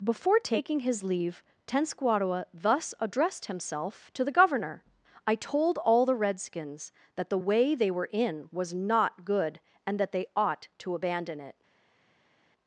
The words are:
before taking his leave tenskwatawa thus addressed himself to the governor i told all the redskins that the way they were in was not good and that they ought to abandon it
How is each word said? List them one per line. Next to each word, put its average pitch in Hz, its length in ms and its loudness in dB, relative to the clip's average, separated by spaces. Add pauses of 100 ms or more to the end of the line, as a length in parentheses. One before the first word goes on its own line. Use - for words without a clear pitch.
before 359 360 2
taking 302 400 -2
his 240 240 -2
leave 175 400 -2 (240)
tenskwatawa 214 840 0
thus 214 480 0
addressed 262 460 -2
himself - 680 -8
to 262 100 -2
the 262 80 -2
governor 247 500 2 (440)
i 220 100 2
told 311 400 0
all 233 300 4
the 254 100 2
redskins 175 760 -4 (260)
that 180 120 -4
the 190 100 0
way 220 380 4
they 220 160 2
were 175 220 -2
in 208 400 -2
was 170 200 -4
not 196 520 0
good 180 340 0 (260)
and 202 140 -2
that 196 140 -2
they 185 140 -2 (100)
ought 190 320 0 (100)
to 180 160 -6
abandon 170 460 -4
it 139 160 -16 (1120)